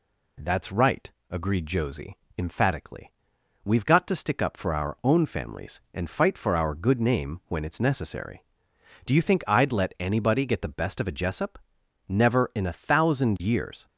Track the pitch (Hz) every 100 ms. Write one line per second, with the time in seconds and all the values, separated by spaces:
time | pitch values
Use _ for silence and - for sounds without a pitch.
0 | _ _ _ - 80 92 - 98 127 -
1 | - _ _ 87 85 98 78 90 73 69
2 | - - _ - 90 - 104 80 - -
3 | - _ _ _ _ _ 98 117 107 170
4 | - 185 - - 92 - 92 76 73 -
5 | 123 170 156 80 57 50 50 - _ 90
6 | 85 - 170 - 107 87 80 76 107 127
7 | 117 113 69 85 _ 80 78 - 123 139
8 | - - - - _ _ _ _ _ -
9 | - 147 165 190 - 104 139 113 95 -
10 | 92 107 107 117 131 110 85 - 85 -
11 | 95 73 90 - 196 - _ _ _ _
12 | - 98 120 127 127 110 92 - - 147
13 | 165 131 127 98 92 113 50 - -